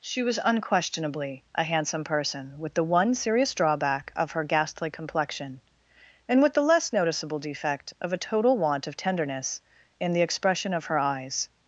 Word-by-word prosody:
She 250 - -2
was 245 -1 0
unquestionably 155 - 0
a 165 - +2
handsome 160 -1 -1
person 140 -2 -3
with 155 -1 -8
the 165 - +2
one 180 +8 +4
serious 240 +2 +2
drawback 145 -2 +1
of 165 -3 -1
her 160 -2 -2
ghastly 155 +1 0
complexion, 145 -4 -5 0.7
and 255 +2 +6
with 295 0 +5
the 295 - +4
less 330 -1 +4
noticeable 160 -6 0
defect 145 -1 -5
of 180 0 -5
a 180 - -2
total 235 +4 +3
want 145 - 0
of 150 - -8
tenderness 150 -9 -2 0.4
in 175 - -1
the 175 0 +3
expression 185 +3 +1
of 165 -2 -2
her 155 -3 +1
eyes. 135 - -1
160 Hz, 170 wpm, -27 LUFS, 145-190 Hz, 0.7 s, and